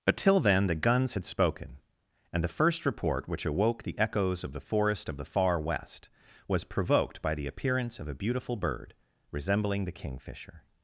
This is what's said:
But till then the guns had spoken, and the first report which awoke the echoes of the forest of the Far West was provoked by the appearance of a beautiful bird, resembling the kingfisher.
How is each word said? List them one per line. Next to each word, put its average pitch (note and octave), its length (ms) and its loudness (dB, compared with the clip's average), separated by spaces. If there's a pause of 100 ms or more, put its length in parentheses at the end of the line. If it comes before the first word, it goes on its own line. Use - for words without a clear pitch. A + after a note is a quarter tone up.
But G2 120 2
till G3 220 4
then G2+ 280 6
the F2 80 4
guns B2 380 2
had F#2 140 -4
spoken, D2 540 -2 (540)
and E2+ 120 2
the F2 40 0
first - 380 2
report D#2 420 0
which E2+ 160 -4
awoke G2+ 380 2
the D#2+ 140 -6
echoes F#2+ 480 0
of C#2 80 -8
the D2+ 80 -6
forest G#2 480 0
of C#2+ 80 -6
the C#2+ 80 -6
Far F#2 340 2
West - 520 -4 (380)
was F2+ 160 0
provoked G2 580 0
by D#2+ 120 0
the D2 120 -4
appearance B2+ 540 -4
of D2+ 80 -6
a C#2+ 60 -4
beautiful A#2+ 420 -4
bird, C#2+ 380 -4 (360)
resembling G2+ 540 0
the F2+ 80 -4
kingfisher. - 720 -12 (180)